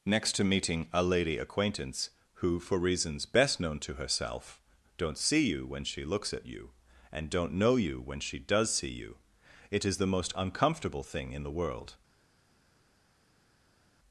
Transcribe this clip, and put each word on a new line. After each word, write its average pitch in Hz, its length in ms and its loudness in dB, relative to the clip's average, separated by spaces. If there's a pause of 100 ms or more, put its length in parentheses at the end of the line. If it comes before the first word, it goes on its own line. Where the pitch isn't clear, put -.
Next 107 320 2
to 104 60 4
meeting 90 480 2
a 90 120 4
lady 87 340 4
acquaintance 73 720 -2 (260)
who, 87 240 0
for 92 200 0
reasons 85 480 0
best 135 320 4
known 78 220 -2
to - 120 -8
herself, 64 640 -4 (380)
don't 78 200 -2
see 156 280 2
you 69 220 0
when 69 160 -6
she - 200 -6
looks 87 300 -2
at - 100 -6
you, 55 280 -14 (400)
and 78 180 -6
don't 87 240 0
know 107 220 4
you 76 280 0
when 69 160 -8
she 76 200 -8
does 104 340 2
see - 160 -2
you, 57 280 -10 (520)
it 101 160 0
is 95 140 2
the 98 80 4
most 92 280 2
uncomfortable 92 680 0
thing 65 300 -6
in 71 100 -6
the 71 80 -6
world. 73 460 -4 (2250)